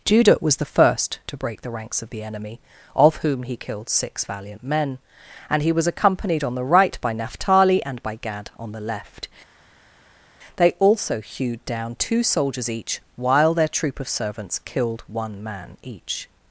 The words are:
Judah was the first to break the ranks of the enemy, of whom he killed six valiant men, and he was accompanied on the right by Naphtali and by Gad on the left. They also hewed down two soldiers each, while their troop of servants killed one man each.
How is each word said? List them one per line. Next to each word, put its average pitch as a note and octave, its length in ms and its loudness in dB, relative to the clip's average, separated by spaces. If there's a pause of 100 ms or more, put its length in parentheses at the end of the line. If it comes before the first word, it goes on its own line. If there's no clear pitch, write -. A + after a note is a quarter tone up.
Judah G#3+ 380 6
was D#3 140 2
the D3+ 100 -4
first - 600 4
to C#3 100 -10
break A#2 240 -8
the B2+ 100 -10
ranks A2 320 -8
of A2+ 80 -12
the G#2+ 120 -6
enemy, G#2+ 400 -8 (340)
of D3+ 220 6
whom C3+ 260 0
he A#2+ 120 -4
killed G#2+ 340 -10
six - 340 -4
valiant G2+ 400 -10
men, C#3 340 -2 (520)
and D3 120 2
he D#3+ 100 2
was D#3+ 140 2
accompanied F3+ 560 0
on B2 120 -2
the B2+ 100 -4
right F3 380 4
by A#2 100 -2
Naphtali F#3 720 2
and C3 180 -8
by A2 140 -6
Gad G#2 420 -8
on A2 140 -8
the A2 80 -10
left. G#2+ 480 -8 (1300)
They F3 220 6
also G3 420 2
hewed A#2+ 460 -4
down A#2 300 -6
two A#3 260 0
soldiers C3+ 480 -2
each, - 300 -6 (140)
while C3+ 380 4
their D#3+ 160 2
troop - 320 -4
of C3 80 -6
servants G#2+ 500 -6
killed A#2 480 -4
one G#2+ 360 -6
man G2 400 -10
each. - 460 -10 (220)